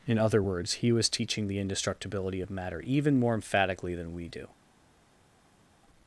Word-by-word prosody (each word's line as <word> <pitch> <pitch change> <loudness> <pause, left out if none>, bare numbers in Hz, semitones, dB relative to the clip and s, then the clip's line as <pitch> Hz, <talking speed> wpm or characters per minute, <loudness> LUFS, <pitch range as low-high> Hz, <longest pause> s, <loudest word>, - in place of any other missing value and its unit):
In 115 -2 +3
other 110 0 +4
words, 95 -3 -1
he 120 0 +2
was 110 -4 +5
teaching 110 -2 -1
the 100 0 -3
indestructibility 95 -1 -3
of 90 +2 -7
matter 90 -4 -7
even 145 +1 +3
more 120 -2 +3
emphatically 95 -3 0
than 85 -1 -9
we 85 -1 -10
do. - - -12
100 Hz, 160 wpm, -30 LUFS, 90-110 Hz, -, was